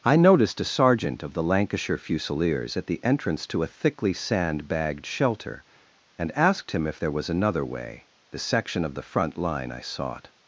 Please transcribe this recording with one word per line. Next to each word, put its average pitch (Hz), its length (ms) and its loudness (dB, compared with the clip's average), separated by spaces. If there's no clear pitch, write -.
I 131 120 6
noticed 170 440 8
a 107 60 -2
sergeant 110 560 2
of 71 120 -10
the 82 100 -2
Lancashire 95 540 0
Fusiliers 76 760 -2
at 90 120 -4
the 87 160 -2
entrance 113 440 -2
to 85 140 -2
a 80 60 0
thickly 117 460 -2
sand 82 540 -2
bagged 78 380 -4
shelter, - 580 -4
and 80 180 -2
asked 180 360 2
him 80 160 0
if 76 120 -6
there 80 140 -2
was 73 180 -4
another 87 360 0
way 60 400 -10
the - 80 -10
section 107 460 -2
of 69 100 -6
the 67 60 -6
front 85 360 -2
line 73 340 -4
I 60 100 -12
sought. - 480 -8